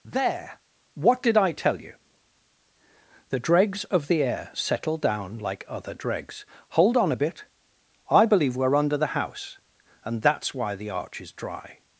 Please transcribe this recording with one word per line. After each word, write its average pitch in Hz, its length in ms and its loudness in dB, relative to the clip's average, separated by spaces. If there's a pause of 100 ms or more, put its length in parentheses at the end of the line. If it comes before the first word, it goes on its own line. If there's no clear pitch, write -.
There! 147 560 -2 (360)
What 214 300 2
did 226 140 4
I 190 160 4
tell 104 280 0
you? - 140 -16 (1300)
The 131 100 -2
dregs 190 460 2
of 147 220 0
the 165 140 2
air 107 320 -2
settle - 440 -2
down 107 420 -2
like 101 280 -6
other 101 280 -8
dregs. 92 500 -8 (260)
Hold 214 240 4
on 202 160 2
a 131 60 0
bit! 143 300 -4 (640)
I 190 160 8
believe 156 320 2
we're 131 180 2
under 147 220 2
the 147 200 -2
house, - 400 -6 (460)
and 117 180 -4
that's 147 320 2
why 107 220 -4
the 104 140 -8
arch 92 320 -6
is 90 100 -14
dry." - 480 -10 (200)